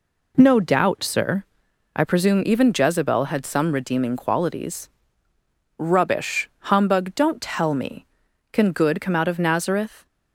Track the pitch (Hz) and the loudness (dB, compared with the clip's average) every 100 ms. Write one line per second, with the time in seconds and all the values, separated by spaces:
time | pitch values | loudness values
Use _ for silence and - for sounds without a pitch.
0 | _ _ _ - 262 247 170 165 185 - | _ _ _ 4 6 6 2 2 2 0
1 | - - - 190 - _ _ _ _ - | -4 -2 0 -4 -6 _ _ _ _ -4
2 | 156 180 190 196 - 220 254 - 139 170 | 0 2 2 2 0 2 2 2 0 0
3 | 147 113 143 151 - 139 160 139 127 127 | 0 -2 -2 -6 -4 -2 0 -2 -2 -4
4 | 123 123 - 117 170 - - - - _ | -2 -4 -2 -2 -2 -6 -10 -12 -16 _
5 | _ _ _ _ _ _ _ - 160 180 | _ _ _ _ _ _ _ -8 0 2
6 | 170 - - - - _ - 202 196 190 | 2 -2 -4 -6 -8 _ 0 2 2 0
7 | 185 - 302 - - - 160 139 - - | -2 -2 -2 -2 -10 -4 -2 -2 -6 -12
8 | _ _ _ _ _ - 208 160 156 175 | _ _ _ _ _ 0 0 2 0 0
9 | - 170 165 175 170 165 180 196 220 - | -2 -2 -2 -2 0 0 -2 -4 -4 -12
10 | _ _ _ | _ _ _